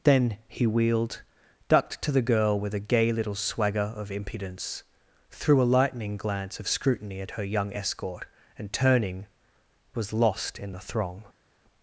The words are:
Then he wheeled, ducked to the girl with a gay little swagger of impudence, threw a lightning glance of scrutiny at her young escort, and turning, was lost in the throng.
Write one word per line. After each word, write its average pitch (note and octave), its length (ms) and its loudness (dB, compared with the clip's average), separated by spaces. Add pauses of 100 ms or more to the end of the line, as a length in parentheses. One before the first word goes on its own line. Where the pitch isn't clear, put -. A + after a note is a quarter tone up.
Then B2+ 340 4 (100)
he - 180 0
wheeled, A2+ 560 2 (460)
ducked - 340 2
to - 100 -2
the C3 120 4
girl G#2+ 360 2
with G#2 140 -4
a G#2 60 -2
gay A2+ 320 2
little G#2+ 240 -2
swagger G#2 580 -2
of G#2 180 -8
impudence, G2 720 -8 (460)
threw C#3+ 320 2
a B2 100 2
lightning A#2+ 460 0
glance G2 420 -4
of G2 80 -8
scrutiny G#2 540 -2
at F#2+ 100 -8
her G#2+ 120 -6
young G2+ 300 -2
escort, G2 520 -6 (320)
and G#2 160 -8
turning, G#2+ 540 2 (680)
was A2+ 200 -4
lost A2+ 440 0
in G2 160 -8
the F2+ 80 -10
throng. F#2+ 440 -4 (580)